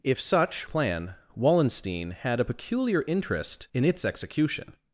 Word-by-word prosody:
If 130 -2 +1
such - - +2
plan, 85 +2 -2 0.2
Wallenstein 110 - +2
had 120 +6 -3
a 125 - +3
peculiar 235 - -1
interest 185 +4 -1
in 125 - +1
its 180 +3 +2
execution. 155 -1 -2
130 Hz, 135 wpm, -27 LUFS, -, 0.2 s, a